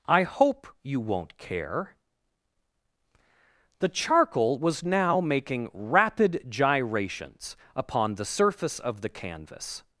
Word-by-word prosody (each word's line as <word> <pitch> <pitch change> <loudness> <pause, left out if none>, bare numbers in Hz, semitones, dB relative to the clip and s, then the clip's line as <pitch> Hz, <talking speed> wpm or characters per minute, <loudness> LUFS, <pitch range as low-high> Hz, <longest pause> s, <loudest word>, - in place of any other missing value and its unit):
I 175 +2 +6
hope 275 +8 +2 0.2
you 135 0 -3
won't 95 -9 -5
care." - - -6 1.8
The 190 - +1
charcoal 185 - +3
was 170 0 -1
now 185 0 +3
making 135 -6 -2
rapid 180 - +3
gyrations 125 -6 -1 0.2
upon 110 -1 -1
the 105 +1 -6
surface 195 - +1
of 120 -4 -6
the 110 - -5
canvas. 80 -4 -11
140 Hz, 110 wpm, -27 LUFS, 110-185 Hz, 1.8 s, I